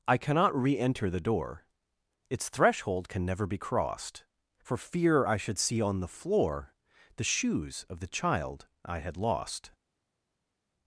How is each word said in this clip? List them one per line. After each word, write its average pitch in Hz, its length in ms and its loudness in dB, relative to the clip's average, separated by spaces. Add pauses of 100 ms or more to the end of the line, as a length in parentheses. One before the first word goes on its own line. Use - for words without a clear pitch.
I 127 100 4
cannot 156 380 2
re 135 220 2
enter 117 320 0
the 87 100 0
door; 80 480 -2 (640)
its - 200 -4
threshold 123 580 2
can 90 180 -2
never 92 200 -2
be 92 120 -4
crossed, - 680 -4 (380)
For 123 140 -2
fear 160 500 4
I 107 120 4
should 101 220 -4
see 113 220 0
on 101 200 2
the 90 80 -2
floor 87 680 0 (420)
the - 80 -4
shoes - 640 -2
of 87 120 -10
the 92 60 -6
child 80 600 -2 (180)
I 85 160 -6
had 82 160 -8
lost. 92 560 -4 (1160)